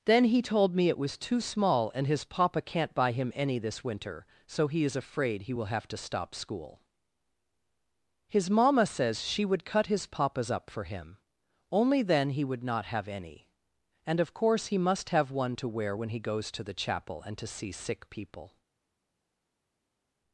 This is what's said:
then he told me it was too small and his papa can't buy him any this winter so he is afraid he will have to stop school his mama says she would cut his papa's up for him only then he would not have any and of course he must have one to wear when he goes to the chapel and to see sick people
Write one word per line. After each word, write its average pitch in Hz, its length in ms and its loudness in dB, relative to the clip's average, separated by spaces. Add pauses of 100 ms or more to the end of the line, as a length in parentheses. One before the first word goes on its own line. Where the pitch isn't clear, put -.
then 240 200 8
he 240 160 6
told 196 340 4
me 180 140 6
it 147 80 2
was 139 180 -2
too - 260 -2
small 165 520 2
and 135 140 -2
his 147 160 0
papa 175 380 0
can't - 340 -4
buy 127 160 2
him 123 240 -2
any 135 240 -2
this 107 240 -6
winter 101 420 -6 (220)
so 151 200 0
he 156 160 0
is 139 120 0
afraid 120 480 -2
he 123 100 -6
will 117 140 -4
have 107 220 -4
to 104 100 -8
stop - 360 -6
school - 460 -10 (1500)
his 185 220 2
mama 233 360 6
says 117 360 0
she - 220 -2
would 190 220 0
cut 214 220 0
his 202 180 -2
papa's 131 440 -2
up 101 200 -4
for 107 140 -8
him 85 340 -10 (520)
only 254 320 4
then 147 280 2
he 143 140 0
would 127 200 -4
not 113 220 -2
have 104 220 -4
any 90 400 -12 (580)
and 165 140 2
of 170 120 0
course 226 360 2
he 196 100 0
must 185 320 0
have 151 200 4
one 127 260 -2
to 127 120 -6
wear 107 260 -2
when 110 180 -4
he 117 100 -4
goes 107 320 -4
to - 100 -10
the 95 120 -8
chapel 87 480 -6
and 107 160 -8
to 117 100 -8
see 101 240 -8
sick - 360 -8
people 87 480 -14 (1800)